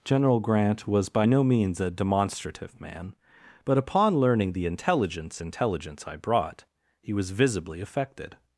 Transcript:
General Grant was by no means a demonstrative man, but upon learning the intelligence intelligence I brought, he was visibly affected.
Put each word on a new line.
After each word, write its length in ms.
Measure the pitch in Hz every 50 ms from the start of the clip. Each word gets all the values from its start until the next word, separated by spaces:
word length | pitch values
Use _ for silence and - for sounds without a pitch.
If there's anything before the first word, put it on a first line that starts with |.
| _
General 360 | - 139 135 139 135 123 113
Grant 480 | 104 113 110 107 104 104 107 - -
was 220 | - 104 101 98 -
by 180 | - 113 107
no 180 | 113 131 139
means 380 | 135 131 123 117 104 95 87 92
a 100 | 95 90
demonstrative 880 | 87 92 101 95 98 98 101 104 - - - 90 - - - - _ -
man, 340 | 78 80 78 78 87 95 - _ _ _ _ - - - - _ _
but 140 | 135 135 135
upon 420 | 135 - - 190 214 214 190 143
learning 320 | 131 127 120 110 101 92
the 140 | 87 92 87
intelligence 760 | 85 85 - - - 180 147 104 85 80 85 80 82 - -
intelligence 680 | 82 82 - - 127 113 92 78 - 78 73 - - -
I 80 | 78
brought, 480 | 73 - 107 117 113 80 82 - - _ _ _ _ _ _ _ _
he 120 | _ -
was 180 | 104 101 95 90
visibly 500 | 95 104 135 131 110 90 80 - 80 85
affected. 560 | 101 - - 139 135 - _ - 76 73 - _ _ _ _